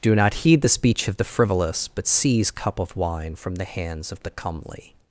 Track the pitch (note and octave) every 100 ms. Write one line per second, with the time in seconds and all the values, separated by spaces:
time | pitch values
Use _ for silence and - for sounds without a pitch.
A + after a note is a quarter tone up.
0 | A2 G#2+ G#2 - D#3+ D#3+ C3 - B2+ A2
1 | - G2 - - A2 F#2 E2 - - -
2 | - - C#3+ A2+ G2+ - G#2+ - F2 F#2+
3 | E2+ E2 D#2 D#2+ - F2+ F#2 - E2+ D#2+
4 | - - - - F2+ D#2+ - - - _
5 | _